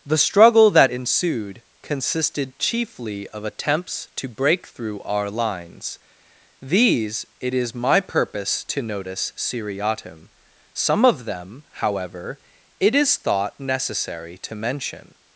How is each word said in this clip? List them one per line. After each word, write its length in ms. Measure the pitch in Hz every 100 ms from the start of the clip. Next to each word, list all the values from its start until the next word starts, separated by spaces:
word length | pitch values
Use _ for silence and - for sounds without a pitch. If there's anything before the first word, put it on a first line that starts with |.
The 120 | 143 151
struggle 540 | - 196 233 220 220
that 200 | 165 135
ensued 720 | 123 123 - 175 127 101 101 _ _
consisted 760 | - 139 - 165 151 - 135 _
chiefly 680 | - 233 233 - 113 101 101
of 160 | 107
attempts 640 | 107 - - 156 180 - -
to 140 | - 127
break 380 | 110 139 175 -
through 340 | - 110 104
our 280 | - 104 101
lines. 680 | 107 113 92 87 87 - - _ _ _ _ _ _
These 640 | 131 185 247 135 107 107 - _
it 120 | 127
is 200 | 127 120
my 260 | 120 123 175
purpose 640 | 190 160 120 107 98 - -
to 120 | 143
notice 520 | 113 101 92 92 -
seriatim; 920 | - - 120 104 98 104 110 95 80 87 _ _ _ _
some 320 | - - 175
of 200 | 247 147
them, 400 | 110 90 90 127 _
however, 680 | - 110 101 92 90 95 139 _ _ _ _
it 160 | 196
is 220 | 262 285 -
thought 420 | - 98 101 -
necessary 760 | 135 131 - 104 - 85 82 92
to 160 | -
mention. 600 | 107 113 143 - 82 - _ _